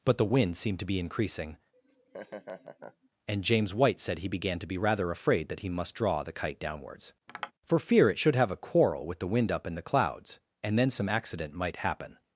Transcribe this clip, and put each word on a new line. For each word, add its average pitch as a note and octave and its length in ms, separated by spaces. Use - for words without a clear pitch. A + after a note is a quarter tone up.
But B2 140
the A2 80
wind G2 320
seemed G2 220
to F#2+ 60
be F#2+ 140
increasing, F2 580
and G2+ 180
James A2 300
White A2+ 260
said F2 200
he F#2 80
began F2+ 320
to F2 60
be F2+ 120
rather G2 320
afraid E2+ 380
that E2+ 120
he G2+ 80
must F2 260
draw F2 280
the D2 100
Kite - 280
downwards, D2+ 540
for E3 140
fear F#3 300
it - 100
should A#2 160
have A#2+ 160
a F2 60
quarrel E2+ 480
with E2+ 140
the F#2 80
wind A2 240
up E2 160
in F2 80
the E2 80
clouds, - 560
and G#2+ 160
then C3 100
some G2+ 200
accident E2 440
might F2 240
happen. - 400